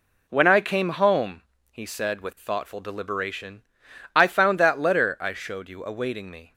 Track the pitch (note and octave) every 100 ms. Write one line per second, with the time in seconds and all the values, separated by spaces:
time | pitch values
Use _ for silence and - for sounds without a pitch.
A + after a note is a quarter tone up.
0 | _ _ _ C3 E3+ G3 G3 G3 F#3 D#3
1 | G3+ F3+ G#2 E2+ _ _ _ - G#2+ -
2 | G#2+ G#2 F#2+ - - G2+ - G#2 G2+ G2+
3 | F#2+ G2 F#2+ - G2 G2+ _ _ _ -
4 | - D#3 F3+ - G3 F#3 E3 C#3 D#3 F3+
5 | A2 - F#2+ G2 - G2 F#2 F#2 - A2
6 | B2+ A2 F#2+ E2+ E2